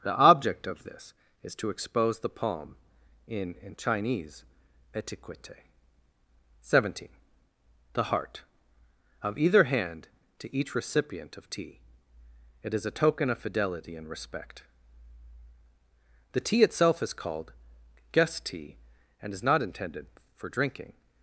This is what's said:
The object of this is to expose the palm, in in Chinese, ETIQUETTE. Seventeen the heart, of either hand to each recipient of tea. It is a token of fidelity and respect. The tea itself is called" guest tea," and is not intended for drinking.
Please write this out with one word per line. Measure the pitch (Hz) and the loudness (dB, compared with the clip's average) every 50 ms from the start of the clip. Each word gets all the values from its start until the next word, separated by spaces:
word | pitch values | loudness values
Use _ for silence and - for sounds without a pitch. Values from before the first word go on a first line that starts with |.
| - | -4
The | 98 87 | -2 2
object | - 139 160 175 147 127 107 87 - - | 8 8 8 8 8 4 -2 -2 -2 -6
of | 98 87 - - | -8 -8 -8 -12
this | - - - - - _ _ _ _ _ _ - | -16 -16 -14 -18 -20 _ _ _ _ _ _ -14
is | - - | -12 -8
to | - - 107 | -4 -4 -4
expose | 95 - - - - 120 113 113 110 - | -4 -4 -8 -2 0 2 2 2 0 -2
the | - 117 | -6 -8
palm, | - - - 110 90 78 73 - - - - - _ - - - - - _ | -4 -2 -2 -2 -2 -4 -8 -14 -16 -20 -20 -20 _ -20 -20 -20 -20 -20 _
in | - 117 104 95 90 87 - | -8 -6 -4 -4 -6 -8 -10
in | - 98 95 | -14 -16 -14
Chinese, | - - 123 113 104 104 120 131 95 78 78 - - - - _ - _ _ _ - - _ - | -4 0 0 0 0 0 -2 -2 -2 -4 -10 -14 -20 -20 -20 _ -20 _ _ _ -20 -20 _ -8
ETIQUETTE. | 110 - - 101 - - - 85 - - - - - - _ _ _ _ _ _ _ _ _ _ _ _ _ _ - _ _ - - | -8 -6 -6 -12 -12 -12 -14 -14 -14 -14 -20 -20 -20 -20 _ _ _ _ _ _ _ _ _ _ _ _ _ _ -20 _ _ -20 -20
Seventeen | - - - 139 107 98 87 - - - - - _ _ _ _ _ _ _ _ _ _ _ _ _ _ - | -2 4 4 6 6 4 -6 -8 -14 -14 -20 -20 _ _ _ _ _ _ _ _ _ _ _ _ _ _ -2
the | 123 123 | -2 0
heart, | - 117 85 67 - - - - _ _ _ _ _ _ _ - _ _ _ _ _ _ _ | 2 0 0 0 -6 -16 -20 -20 _ _ _ _ _ _ _ -20 _ _ _ _ _ _ _
of | - 104 104 | -6 -6 0
either | - 147 175 180 208 165 | 2 2 6 6 6 6
hand | 123 139 117 95 85 82 80 - - _ _ _ _ _ _ | 6 2 0 0 -2 -8 -12 -16 -20 _ _ _ _ _ _
to | - - - | -12 -6 -4
each | 135 143 - - | -4 -4 -2 -4
recipient | 120 - - - 151 147 - 98 82 78 76 - | -4 -4 0 0 0 0 0 -10 -12 -12 -12 -16
of | - - _ | -18 -14 _
tea. | - - 85 - - - - - - _ _ _ - - - - - - - - - - - | -10 -10 -10 -12 -14 -20 -20 -20 -20 _ _ _ -20 -20 -20 -20 -20 -20 -20 -20 -20 -10 -6
It | 110 110 | -4 -4
is | 107 - | -2 -2
a | 107 | -4
token | - - 156 156 151 - 151 127 | -2 4 2 2 4 2 -2 -2
of | 120 | -2
fidelity | - - 107 90 110 104 95 90 82 - 82 85 | -2 -6 -2 0 0 0 0 -2 -6 -8 -10 -12
and | 80 80 | -12 -10
respect. | 78 80 - - - - 82 - - - - - _ _ _ _ - - - - - - - - - - - - - - - - - _ _ _ _ _ _ _ _ - _ _ _ - | -10 -10 -12 -10 -10 -10 -12 -12 -12 -18 -20 -20 _ _ _ _ -20 -20 -20 -20 -20 -20 -20 -20 -20 -20 -20 -20 -20 -20 -20 -20 -20 _ _ _ _ _ _ _ _ -20 _ _ _ -4
The | - | -4
tea | - - 208 240 226 | 0 2 6 6 6
itself | - - - 170 165 156 - 120 | 6 8 6 6 6 6 4 -2
is | 110 - | -6 -6
called" | - - 87 78 78 80 - - - - - - - - - - - _ _ | -6 -6 -4 -4 -4 -6 -10 -16 -20 -20 -20 -20 -20 -20 -20 -20 -20 _ _
guest | - 160 165 160 - - - | 4 4 4 4 0 -10 -10
tea," | - - 85 73 76 - - - - - _ _ _ _ _ | -10 -10 -10 -12 -14 -16 -20 -20 -20 -20 _ _ _ _ _
and | - 104 101 | -10 -8 -8
is | 92 107 | -2 2
not | 131 151 160 | 2 2 4
intended | 123 92 85 - 101 85 76 80 73 - _ - _ _ _ | 2 -2 -4 -6 -8 -6 -6 -10 -12 -14 _ -20 _ _ _
for | - - 90 | -12 -12 -6
drinking. | - 131 139 135 - - - - - _ _ _ _ _ | -2 -2 -2 -2 -2 -8 -14 -14 -16 _ _ _ _ _